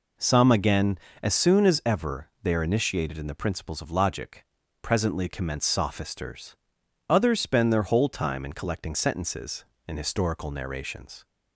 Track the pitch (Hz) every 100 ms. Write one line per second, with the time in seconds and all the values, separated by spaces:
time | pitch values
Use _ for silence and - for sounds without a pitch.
0 | _ _ - 123 127 110 104 98 101 95
1 | - - - - 170 196 202 156 117 101
2 | 78 67 - _ 90 85 80 107 - 92
3 | 80 78 73 71 107 92 - 80 78 85
4 | 95 - 62 - _ _ _ _ - 117
5 | 107 87 90 - 85 76 - - 76 -
6 | 76 - 62 - - _ _ _ _ _
7 | - 170 240 233 - 127 117 110 101 120
8 | 143 - 76 67 69 - 90 80 80 78
9 | 143 - 90 - 58 - _ _ - 78
10 | 76 - 87 80 76 71 65 67 67 -
11 | - - _ _ _